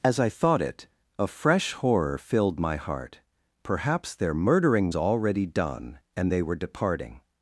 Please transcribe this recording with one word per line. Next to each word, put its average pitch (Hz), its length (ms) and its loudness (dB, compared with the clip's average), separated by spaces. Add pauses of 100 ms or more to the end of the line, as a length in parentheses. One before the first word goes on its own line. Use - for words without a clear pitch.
As 127 160 4
I 120 100 2
thought 165 320 2
it, - 260 -6 (320)
a 101 80 2
fresh - 460 0
horror 85 440 0
filled 98 420 0
my 80 160 0
heart; 69 440 -8 (440)
perhaps 139 520 -4
their 85 180 0
murdering 107 600 2
already 101 520 0
done 71 540 -4 (160)
and 92 140 0
they 87 120 2
were 85 140 -2
departing. 78 680 -6 (200)